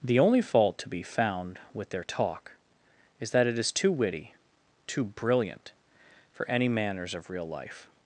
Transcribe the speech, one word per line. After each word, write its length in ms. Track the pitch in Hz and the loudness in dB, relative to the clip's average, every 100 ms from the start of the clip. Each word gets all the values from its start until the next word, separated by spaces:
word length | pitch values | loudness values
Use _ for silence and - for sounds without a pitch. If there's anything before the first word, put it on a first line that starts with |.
The 160 | 127 123 | 4 6
only 220 | 180 247 | 6 6
fault 380 | - 117 104 - | 4 4 4 0
to 100 | - | -8
be 140 | 90 | -8
found 560 | 82 - 113 92 90 95 - | -4 0 0 0 -8 -12 -12
with 160 | 110 98 | -10 -6
their 140 | 95 | -8
talk 480 | 85 - 101 80 - - _ _ _ _ _ _ | -6 -2 -2 -4 -16 -20 _ _ _ _ _ _
is 120 | 110 | 0
that 180 | 127 120 | 2 2
it 100 | 117 | 2
is 140 | 110 | -2
too 180 | - 190 | 0 0
witty, 420 | 156 107 78 - _ _ _ _ _ - | 2 0 -2 -12 _ _ _ _ _ -8
too 180 | - | -4
brilliant, 680 | 107 - 113 127 101 - - _ _ _ - - _ | -4 -4 0 2 0 -8 -18 _ _ _ -20 -20 _
for 120 | - - | -10 -2
any 200 | 123 123 | 0 2
manners 460 | 113 104 95 87 | 0 -2 -4 -6
of 160 | 87 - | -10 -8
real 160 | 90 82 | -8 -6
life. 400 | 73 64 - - _ | -8 -10 -16 -20 _